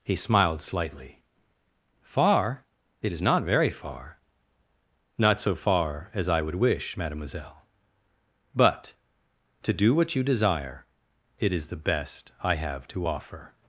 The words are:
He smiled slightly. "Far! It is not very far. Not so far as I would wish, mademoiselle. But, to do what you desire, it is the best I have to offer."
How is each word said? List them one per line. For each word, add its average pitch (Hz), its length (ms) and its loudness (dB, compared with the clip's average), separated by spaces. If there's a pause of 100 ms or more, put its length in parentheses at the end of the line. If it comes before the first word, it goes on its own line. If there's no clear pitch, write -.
He 98 120 0
smiled 87 460 2
slightly. 82 600 -8 (800)
"Far! 139 640 0 (380)
It 98 100 0
is 80 80 -6
not 127 220 2
very 110 280 2
far. 69 480 -12 (1000)
Not 107 220 4
so 95 140 0
far 80 600 0
as 90 140 0
I 82 140 2
would 80 120 -4
wish, 95 440 0
mademoiselle. 78 720 -8 (880)
But, 117 400 2 (680)
to 107 100 0
do 104 220 4
what 165 200 0
you 131 80 0
desire, 90 640 0 (520)
it 98 140 0
is 82 140 -2
the 90 100 -8
best 78 560 -4 (100)
I 90 120 2
have 71 340 -6
to 87 180 -4
offer." 76 500 -8 (140)